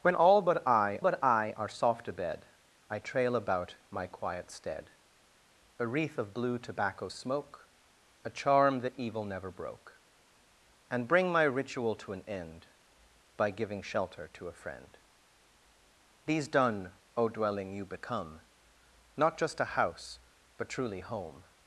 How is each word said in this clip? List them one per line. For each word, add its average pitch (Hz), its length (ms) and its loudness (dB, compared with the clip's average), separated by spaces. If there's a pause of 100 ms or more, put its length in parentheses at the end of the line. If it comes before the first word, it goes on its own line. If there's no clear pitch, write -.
When 180 140 6
all 185 260 8
but 170 260 2
I 104 320 6
but 170 240 2
I 110 340 4
are 107 100 -4
soft 117 400 0
abed 90 380 -6 (440)
I 107 120 -6
trail 123 340 0
about 95 400 -2 (160)
my 95 160 -6
quiet 90 440 -6
stead - 400 -10 (920)
A 120 60 0
wreath 143 300 -2
of 101 160 -6
blue 123 260 -2
tobacco 98 500 -4
smoke - 640 -8 (540)
(A - 60 -8
charm 139 520 4
that 127 140 -4
evil 110 300 -4
never 95 240 -6
broke) - 500 -12 (920)
And 120 160 -2
bring 180 260 4
my 165 120 4
ritual 127 500 -2
to - 180 -10
an 95 140 -10
end 87 400 -8 (680)
By 104 140 0
giving 101 320 -6
shelter 92 540 -6
to 92 120 -12
a 82 120 -12
friend. 65 360 -14 (1300)
These 156 220 -2
done, 110 420 2 (260)
O 117 120 2
dwelling, 101 440 -2
you 98 140 -8
become 90 540 -8 (760)
Not 156 220 0
just 156 200 -2
a 123 140 -2
house, - 460 -2 (400)
but - 100 -6
truly 107 320 -6
Home! 90 440 -10 (220)